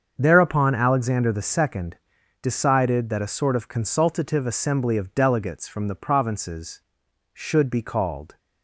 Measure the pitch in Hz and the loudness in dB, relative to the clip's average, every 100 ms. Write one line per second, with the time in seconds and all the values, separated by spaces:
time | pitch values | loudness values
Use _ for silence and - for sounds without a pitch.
0 | _ - 139 175 175 156 135 117 123 131 | _ -2 6 6 6 2 2 2 2 2
1 | 120 127 117 104 - - 151 98 87 - | 0 0 0 0 -4 -2 -2 -2 -8 -10
2 | _ _ _ _ 131 - 143 135 127 123 | _ _ _ _ -6 -2 2 4 4 2
3 | 117 107 104 - 139 123 - 120 107 - | 0 -4 -4 -2 0 0 -2 -4 -2 0
4 | 165 - 147 156 123 - 151 139 120 110 | 0 0 -2 -2 -2 -4 -2 0 0 0
5 | 92 - 135 120 98 73 - 107 104 92 | -2 0 2 2 -2 -10 -10 -6 -6 -6
6 | - 139 113 104 - 82 82 - _ _ | -2 0 0 -6 -8 -10 -12 -18 _ _
7 | _ _ _ - - 156 135 120 - 113 | _ _ _ -18 0 2 2 -2 -2 -2
8 | 92 71 76 - _ _ | -2 -4 -12 -20 _ _